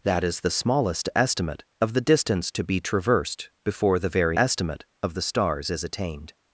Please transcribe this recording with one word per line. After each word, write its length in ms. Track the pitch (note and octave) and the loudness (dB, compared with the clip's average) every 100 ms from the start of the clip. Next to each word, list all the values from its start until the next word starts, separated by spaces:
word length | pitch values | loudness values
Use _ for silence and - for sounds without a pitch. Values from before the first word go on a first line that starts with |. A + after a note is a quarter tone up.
That 200 | G2+ F2+ | 2 2
is 160 | F2 - | 0 0
the 100 | F2+ | -2
smallest 600 | - A#2+ C#3 G#2 E2+ - | 0 0 2 0 -2 -2
estimate 480 | - B2+ - E2 D2+ - _ | 0 2 0 -2 -6 -14 _
of 140 | A2+ | 0
the 80 | A#2+ | 0
distance 500 | B2+ D#3 - F#2+ - | 4 2 4 0 0
to 120 | - | -4
be 160 | F#2 F#2 | -2 -2
traversed 720 | - G2+ F#2 A2+ C#2+ - - _ | 0 0 2 2 0 -10 -14 _
before 360 | - - G#2 F2+ | -6 2 2 4
the 100 | F2+ | 2
very 280 | F#2 E2 E2 | 2 2 2
estimate 480 | B2 - E2+ C#2+ - _ | 2 0 -4 -6 -14 _
of 120 | F#2 | -6
the 80 | D#2+ | -4
stars 480 | - B2 F#2+ D2 D2 | -4 0 0 -2 -4
is 120 | E2 | -6
attained. 520 | - - F2+ D2 D2+ _ _ | -6 -6 -6 -8 -14 _ _